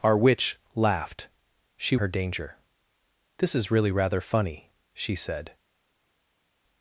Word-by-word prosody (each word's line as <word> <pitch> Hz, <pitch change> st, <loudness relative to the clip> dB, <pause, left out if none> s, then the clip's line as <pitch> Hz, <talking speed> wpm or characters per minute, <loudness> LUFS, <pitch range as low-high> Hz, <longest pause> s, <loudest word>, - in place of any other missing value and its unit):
Our 110 Hz, 0 st, +6 dB
witch 125 Hz, +2 st, +4 dB, 0.2 s
laughed. 105 Hz, -6 st, 0 dB, 0.5 s
She -, -, +1 dB
her 100 Hz, -5 st, +1 dB
danger. 95 Hz, -1 st, -5 dB, 0.8 s
"This 180 Hz, -5 st, +4 dB
is 115 Hz, -4 st, 0 dB
really 110 Hz, -2 st, +4 dB
rather 95 Hz, -1 st, 0 dB
funny," 95 Hz, -9 st, -3 dB, 0.2 s
she -, -, -3 dB
said. -, -, -2 dB
105 Hz, 115 wpm, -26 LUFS, 95-110 Hz, 0.8 s, Our